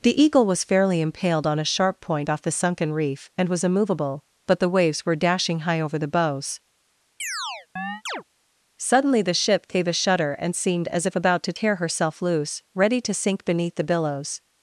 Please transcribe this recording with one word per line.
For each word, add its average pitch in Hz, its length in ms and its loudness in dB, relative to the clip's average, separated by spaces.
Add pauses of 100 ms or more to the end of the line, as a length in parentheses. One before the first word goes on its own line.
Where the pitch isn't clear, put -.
The - 160 4
Eagle 277 280 6
was 180 160 0
fairly 190 360 2
impaled 160 460 0
on 151 140 0
a 151 60 -2
sharp 190 360 0
point 147 280 -2
off 151 120 -2
the 165 100 -2
sunken 175 400 -2
reef 151 460 -4
and 185 100 2
was 175 160 -2
immovable, 180 640 0 (220)
but 185 120 2
the 180 100 2
waves 175 360 2
were 170 100 2
dashing 175 440 0
high 165 200 -2
over 156 200 -2
the 151 80 -2
bows. 151 520 -2 (2250)
Suddenly 262 440 2
the 175 140 0
ship - 320 0
gave 180 200 0
a 170 60 -2
shudder 170 460 0
and 170 160 -2
seemed 175 320 -2
as 175 180 -2
if 185 100 -2
about 180 280 2
to 175 100 -6
tear 214 260 -2
herself 165 440 -2
loose, 165 420 -2 (100)
ready 220 280 2
to 214 120 -4
sink 190 320 -2
beneath 170 300 0
the 170 80 -2
billows. 151 580 -2 (220)